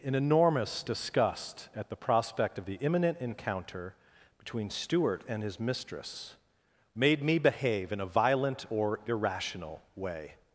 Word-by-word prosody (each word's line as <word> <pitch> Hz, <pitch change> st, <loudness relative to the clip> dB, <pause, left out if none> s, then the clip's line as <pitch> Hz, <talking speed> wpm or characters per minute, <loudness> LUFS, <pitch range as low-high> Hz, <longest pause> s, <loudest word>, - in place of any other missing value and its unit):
An 135 Hz, -1 st, -1 dB
enormous 155 Hz, +2 st, +4 dB
disgust -, -, -1 dB
at -, -, -8 dB
the -, -, -7 dB
prospect -, -, +1 dB
of 95 Hz, -, -8 dB
the 95 Hz, 0 st, -6 dB
imminent 170 Hz, -, +1 dB
encounter 95 Hz, -6 st, -6 dB, 0.4 s
between 105 Hz, -3 st, -6 dB
Stuart 170 Hz, -, 0 dB
and 110 Hz, -3 st, -4 dB
his 105 Hz, -2 st, -6 dB
mistress 125 Hz, +2 st, -6 dB, 0.6 s
made 140 Hz, +5 st, +5 dB
me 160 Hz, +3 st, +4 dB
behave 110 Hz, -, +2 dB
in 105 Hz, -, -3 dB
a 95 Hz, -, -3 dB
violent 135 Hz, +8 st, +2 dB
or 105 Hz, 0 st, 0 dB
irrational 95 Hz, -7 st, -3 dB
way. 85 Hz, -6 st, -8 dB
115 Hz, 135 wpm, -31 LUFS, 95-140 Hz, 0.6 s, made